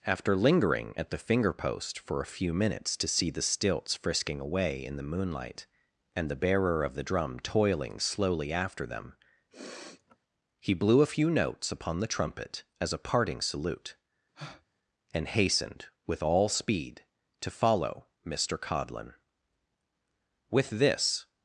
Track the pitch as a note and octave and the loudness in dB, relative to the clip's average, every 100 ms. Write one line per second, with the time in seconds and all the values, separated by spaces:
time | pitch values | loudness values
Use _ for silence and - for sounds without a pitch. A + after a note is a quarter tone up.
0 | - F#2+ - F#2+ A#2+ F3 G2 A#1+ A1+ - | 0 0 2 6 6 6 4 2 -2 -6
1 | D#2 D#2 - A#2 G2+ - C2+ G1+ - - | -4 -6 0 2 4 2 -4 -4 -8 -10
2 | - C#2 - - F2+ E2 G#2+ - - - | -4 -4 -4 -2 0 2 2 0 -6 -6
3 | - - E2+ C#2 - - G2+ E2 - - | -2 -2 -2 -2 -4 0 0 0 -4 -4
4 | E2+ D#2+ - D2 C#2 F#2 F2 C2+ B1+ C#2+ | -2 -2 -2 -6 -2 0 0 -2 -6 -6
5 | C#2 F2 F#2+ D2 B1 - - _ _ _ | -4 -2 -2 -4 -8 -12 -20 _ _ _
6 | _ - D#2 C2+ F2+ G2 F#2 E2 C#2+ C2+ | _ -4 -2 0 2 4 4 2 0 -2
7 | C2+ F#2 D2 B1 - A2 G#2 E2+ A#1+ G1+ | -2 -2 -2 -6 0 2 4 2 -4 -4
8 | - - F#2+ E2+ D2 E2+ F#2+ - B1 A1+ | -4 0 0 0 -2 -2 -4 -6 -8 -8
9 | A#1 - _ _ _ - - - - - | -12 -18 _ _ _ -16 -14 -14 -16 -20
10 | _ _ _ _ _ _ - F2 G#2 B2+ | _ _ _ _ _ _ -2 2 6 6
11 | D3 - D#3 D3 C#2+ B1+ - - - E2 | 6 4 2 4 2 -2 -8 -4 -4 -2
12 | A2 - D#2+ - - - - _ F2 E2+ | -2 0 -2 -4 -10 -12 -14 _ -4 -4
13 | - B2 G2+ C2 - D2 E2 - - - | 0 2 2 -2 -4 -2 -4 -4 -10 -18
14 | _ _ _ - D3+ - _ _ _ _ | _ _ _ -16 -14 -14 _ _ _ _
15 | _ E2 D#2 A#2 F#2 - - - - _ | _ -6 0 2 2 2 -2 -12 -18 _
16 | - D#2+ D#2 F2 G#2 - - F#2+ B1+ - | -6 -2 2 4 2 0 0 -2 -2 -14
17 | _ _ _ _ - - A2+ G#2+ B1+ - | _ _ _ _ -10 0 2 4 0 -6
18 | _ _ F2 C#2+ - E2 - D2+ C2 A1 | _ _ -8 -4 -4 -4 -4 -4 -4 -8
19 | A#1 - _ _ _ _ _ _ _ _ | -12 -18 _ _ _ _ _ _ _ _
20 | _ _ _ _ _ A#2+ C3+ G#2+ C#3 - | _ _ _ _ _ 2 2 2 2 4
21 | - - - _ | 0 -2 -8 _